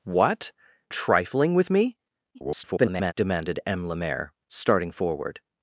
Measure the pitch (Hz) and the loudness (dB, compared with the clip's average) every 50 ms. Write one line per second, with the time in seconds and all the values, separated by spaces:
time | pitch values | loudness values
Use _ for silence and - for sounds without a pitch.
0 | _ 95 87 90 101 147 220 _ - - _ _ _ _ _ _ _ _ - - | _ 0 2 2 4 4 2 _ -8 -12 _ _ _ _ _ _ _ _ -10 -6
1 | - - 101 87 90 - - 135 147 165 175 180 185 - 185 196 226 254 - _ | 0 2 2 2 2 0 0 0 2 4 4 2 2 4 2 2 2 0 -2 _
2 | _ _ _ _ _ _ _ 254 - - - - - - 92 90 131 104 92 90 | _ _ _ _ _ _ _ -12 -8 -8 -6 -6 -6 -4 2 2 2 2 4 0
3 | 95 87 - - 104 95 92 85 82 85 82 - - - 98 90 87 85 82 85 | -2 -2 0 0 0 0 0 -2 -2 -4 -6 -4 -4 -4 -4 -4 -4 -4 -4 -2
4 | 85 80 67 67 73 - _ _ _ _ - - - - 107 92 87 104 - - | -2 -2 -4 -4 -6 -10 _ _ _ _ -8 -2 2 2 2 2 2 -4 -4 -4
5 | 95 85 78 73 71 - - - _ _ _ _ | -2 -2 -2 -4 -6 -8 -10 -12 _ _ _ _